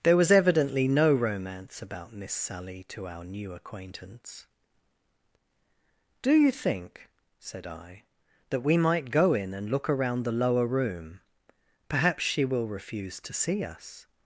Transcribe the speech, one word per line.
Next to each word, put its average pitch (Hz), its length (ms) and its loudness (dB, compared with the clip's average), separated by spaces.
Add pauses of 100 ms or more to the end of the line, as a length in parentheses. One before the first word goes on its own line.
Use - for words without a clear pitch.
There 170 140 6
was 175 140 6
evidently 156 560 6
no 147 260 6
romance 95 680 -2
about 95 300 -10
Miss 101 220 -8
Sally 92 520 -8
to 98 220 -10
our 87 160 -10
new 95 300 -8
acquaintance. 92 920 -14 (1800)
"Do 269 100 4
you 302 180 6
think," - 560 -6 (320)
said - 280 -12
I, 87 360 -12 (460)
"that 131 120 -2
we 151 160 4
might 165 340 0
go 156 240 4
in 98 180 -2
and 101 160 -6
look 135 200 -2
around 127 340 0
the 117 80 -2
lower 123 340 2
room? 92 540 -4 (680)
Perhaps 160 360 0
she - 220 0
will 123 220 -2
refuse 98 520 -8
to - 140 -14
see 196 300 -2
us." - 440 -14 (180)